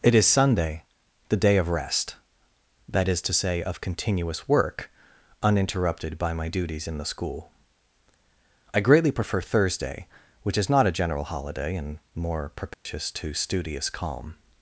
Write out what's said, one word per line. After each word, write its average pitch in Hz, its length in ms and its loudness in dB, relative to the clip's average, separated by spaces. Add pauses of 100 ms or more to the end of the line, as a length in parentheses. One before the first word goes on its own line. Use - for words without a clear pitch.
It 120 120 6
is 107 100 6
Sunday, 90 600 2 (440)
the 110 80 2
day 101 200 4
of 85 120 2
rest, - 460 -2 (760)
that 95 180 2
is 90 140 0
to - 120 -4
say, 90 280 0
of 87 200 -6
continuous 87 680 -2
work, 131 400 0 (540)
uninterrupted 92 760 0
by 82 160 -2
my 82 140 -4
duties 80 420 -4
in 80 80 -6
the 73 80 -6
school. 76 480 -8 (1200)
I 104 40 6
greatly 143 300 6
prefer 110 320 -2
Thursday, 90 640 0 (380)
which 101 120 -2
is 104 140 0
not 135 160 4
a 95 60 4
general 82 320 -2
holiday 71 520 -6
and 76 220 -6 (160)
more 82 420 -4
propitious - 580 -10
to 78 200 -8
studious 80 560 -4
calm. 67 460 -8 (260)